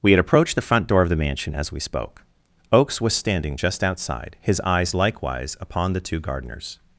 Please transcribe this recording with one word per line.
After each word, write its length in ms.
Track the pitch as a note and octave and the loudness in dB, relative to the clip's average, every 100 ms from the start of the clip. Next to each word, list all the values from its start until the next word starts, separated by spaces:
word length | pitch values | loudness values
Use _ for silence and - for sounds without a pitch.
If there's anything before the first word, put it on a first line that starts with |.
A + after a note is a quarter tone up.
We 100 | G2+ | 6
had 80 | F#2+ | 6
approached 360 | F#2 D3+ E3 | 6 4 4
the 60 | - | -2
front 260 | - A#2 - | 2 0 4
door 160 | G2 | 4
of 60 | F2 | 4
the 60 | |
Mansion 380 | D#2+ D2 C#2 - | 2 0 -4 -6
as 180 | C#2+ D2 | -6 -6
we 80 | D2 | -8
spoke. 440 | - C#2+ G#1 - _ _ _ _ _ | -6 -6 -8 -14 _ _ _ _ _
Oakes 300 | A2+ C#3 - | 4 4 0
was 120 | A2+ | -2
standing 440 | - - F#2 D2+ C#2 | -2 -2 -2 -2 -2
just 280 | F2+ - | -4 -2
outside, 520 | F#2+ F#2 - B1 - - | -2 -2 -6 -8 -8 -6
his 200 | - F#2+ | 0 0
eyes 300 | - F2+ F2+ | 2 0 0
likewise 640 | F#2 G2+ - C2+ B1+ C2 - | 0 0 0 -6 -6 -8 -12
upon 320 | - F2 F#2 | -8 -2 0
the 80 | F#2 | -2
two 200 | - E2 | -4 -6
gardeners. 600 | D#2 C2+ B1 A#1+ - - _ | -4 -8 -8 -14 -14 -18 _